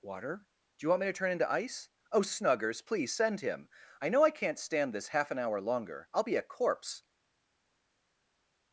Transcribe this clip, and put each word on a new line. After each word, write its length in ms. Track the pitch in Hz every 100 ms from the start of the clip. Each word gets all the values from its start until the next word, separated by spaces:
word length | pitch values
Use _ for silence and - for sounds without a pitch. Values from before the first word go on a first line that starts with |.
"Water? 460 | 101 92 123 196 _ _ _ _
Do 80 |
you 40 | 151
want 120 | 180
me 40 | 196
to 60 |
turn 180 | 180 190
into 180 | 175 156
ice? 400 | 151 247 - - _ _
Oh, 100 | 220
Snuggers, 640 | 202 - 185 123 110 117
please 280 | - 214 127
send 280 | - 220 202
him. 280 | 120 78 73 - - -
I 80 | 147
know 140 | 247
I 80 | 311
can't 280 | 302 185 147
stand 340 | - 151 139
this 160 | 104 -
half 220 | 151 143
an 80 | 131
hour 220 | 117 104
longer. 480 | 98 123 95 73 -
I'll 100 | 190
be 120 | 233
a 60 | 135
corpse!" 600 | - - 240 - - - _ _ _ _ _ _ _ _ _ _ _ _ _ _ _ _ _